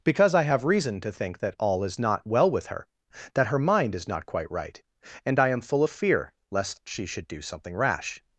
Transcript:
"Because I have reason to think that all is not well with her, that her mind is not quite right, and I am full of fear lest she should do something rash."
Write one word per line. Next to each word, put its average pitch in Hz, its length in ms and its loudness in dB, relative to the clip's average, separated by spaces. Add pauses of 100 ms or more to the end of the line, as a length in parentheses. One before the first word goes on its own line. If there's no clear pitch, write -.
"Because 175 300 4
I 175 80 6
have 143 220 2
reason 139 380 0
to 107 100 -4
think 92 260 -4
that 101 220 -4
all 98 240 2
is 92 160 -4
not 107 260 0
well 123 240 4
with 117 240 -4
her, - 140 -10 (480)
that 127 140 4
her 139 100 2
mind 151 340 2
is 110 140 -8
not 87 180 -4
quite 82 240 -6
right, 85 320 -8 (460)
and 131 100 2
I 131 120 4
am 127 120 -2
full 143 220 0
of 156 80 2
fear 151 420 0 (180)
lest 98 380 -4
she - 180 -8
should - 220 -10
do 78 140 -12
something 87 340 -12
rash." 110 480 -2 (140)